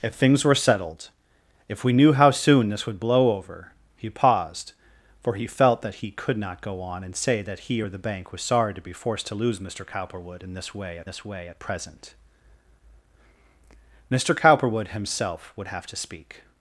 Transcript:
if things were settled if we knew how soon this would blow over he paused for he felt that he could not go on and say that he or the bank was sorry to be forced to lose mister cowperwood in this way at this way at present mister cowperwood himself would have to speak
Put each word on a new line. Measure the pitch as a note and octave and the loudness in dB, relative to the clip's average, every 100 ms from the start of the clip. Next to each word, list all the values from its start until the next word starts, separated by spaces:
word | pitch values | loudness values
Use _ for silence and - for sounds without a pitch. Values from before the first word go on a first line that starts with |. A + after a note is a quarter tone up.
if | A2+ | -6
things | - C3 C#3 | 2 4 6
were | D3+ | 4
settled | C#3 - G#2 E2+ D#2+ - _ _ _ _ _ - | 4 4 2 0 -12 -20 _ _ _ _ _ -14
if | A2 | -2
we | B2+ | 2
knew | B2 D3+ | 6 6
how | C#3 C#3+ | 8 6
soon | C3 - C#3 G#2+ | 6 6 6 4
this | G#2 - | -2 -8
would | G2 | -6
blow | A#2 B2+ B2+ | 0 4 4
over | G2+ F2+ E2+ F#2 _ _ | 0 -6 -18 -18 _ _
he | _ A2 | _ -14
paused | - C3+ G#2+ E2 F2 - _ _ _ _ _ | 2 4 4 -2 -12 -18 _ _ _ _ _
for | - | -6
he | G2+ | -6
felt | G#2+ - C3 A#2 | -8 4 4 4
that | G#2+ - | -4 -10
he | G#2+ | -12
could | - - G#2+ | -6 -4 -4
not | G2+ F2+ | -6 -8
go | G#2+ F#2 | -10 -8
on | F#2 F2+ | -8 -8
and | F#2 | -10
say | - - A2+ | -4 -2 -2
that | G2+ F#2+ - | -4 -12 -6
he | A#2+ | -4
or | G2+ | -4
the | F#2+ | -6
bank | A2 F#2+ E2+ | -8 -8 -10
was | F#2 | -12
sorry | - A#2+ A2 | 0 2 2
to | F#2 | -4
be | - | -14
forced | F2 A#2+ G#2+ - | -8 -6 -6 -8
to | |
lose | G#2 A#2+ G2+ | -2 -2 -2
mister | F#2+ - | -10 -12
cowperwood | - G2+ F#2 F#2 F2 F2+ | -10 -10 -10 -12 -14 -14
in | F#2 | -12
this | F#2 - | -12 -12
way | G2+ F#2+ E2+ | -10 -10 -10
at | |
this | F2+ - | -14 -14
way | G#2 F#2+ F2 | -12 -12 -12
at | E2+ | -14
present | - F2+ - - - _ _ _ _ _ _ _ _ - _ _ _ _ _ _ _ - _ _ _ | -8 -8 -8 -18 -20 _ _ _ _ _ _ _ _ -20 _ _ _ _ _ _ _ -20 _ _ _
mister | B2+ - | -2 0
cowperwood | E3 D#3+ D3 B2+ A2 G#2 | 4 6 6 2 -2 -6
himself | A2 G2+ - G2+ E2 - - | -8 -6 -4 -4 -6 -14 -14
would | G2 | -10
have | F#2 - | -10 -10
to | - | -14
speak | - D#2+ - - _ _ | -12 -14 -16 -20 _ _